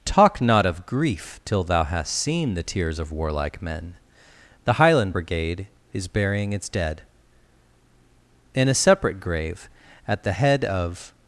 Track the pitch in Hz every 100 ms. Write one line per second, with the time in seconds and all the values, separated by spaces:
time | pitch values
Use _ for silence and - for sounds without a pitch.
0 | - - 202 - 120 107 92 87 - 127
1 | 160 95 - - - 104 85 85 78 87
2 | 76 - - 170 147 87 82 101 82 80
3 | 78 78 78 73 73 - 85 80 85 90
4 | _ _ - - - _ - 123 160 151
5 | 98 90 82 85 82 87 98 _ _ -
6 | 90 107 98 101 101 101 - 101 80 78
7 | - _ _ _ _ _ _ _ _ _
8 | _ _ _ _ _ 131 131 131 - 190
9 | 107 95 90 82 80 85 - - - -
10 | - 104 104 92 139 139 113 95 87 87
11 | - _